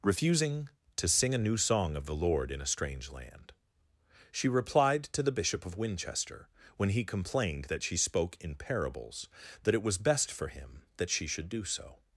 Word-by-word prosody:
Refusing 150 Hz, -, +3 dB, 0.3 s
"to 90 Hz, -, 0 dB
sing 130 Hz, +9 st, +6 dB
a -, -, +3 dB
new 110 Hz, -1 st, +1 dB
song 100 Hz, -7 st, +3 dB
of 70 Hz, -, -7 dB
the 75 Hz, 0 st, -5 dB
Lord 75 Hz, -5 st, +1 dB
in 70 Hz, 0 st, -6 dB
a -, -, -9 dB
strange 70 Hz, -2 st, -2 dB
land," 65 Hz, -2 st, -16 dB, 0.8 s
she -, -, 0 dB
replied 140 Hz, +3 st, +4 dB
to 150 Hz, 0 st, -2 dB
the 140 Hz, -1 st, +1 dB
Bishop -, -, 0 dB
of 90 Hz, -1 st, -9 dB
Winchester, 105 Hz, -5 st, -4 dB, 0.3 s
when 100 Hz, -1 st, +1 dB
he 120 Hz, +4 st, +1 dB
complained 95 Hz, -, -2 dB
that -, -, -4 dB
she -, -, -2 dB
spoke 85 Hz, +1 st, +2 dB
in 85 Hz, -4 st, -9 dB
parables, 70 Hz, -, -5 dB, 0.4 s
that 110 Hz, -, +4 dB
it 115 Hz, -, +2 dB
was 105 Hz, -3 st, +1 dB
best 145 Hz, +8 st, +3 dB
for -, -, -6 dB
him 65 Hz, -1 st, -17 dB
that -, -, -2 dB
she -, -, +1 dB
should 80 Hz, +2 st, -4 dB
do 110 Hz, +2 st, -5 dB
so. 95 Hz, -, -5 dB
100 Hz, 190 wpm, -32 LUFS, 75-130 Hz, 0.8 s, sing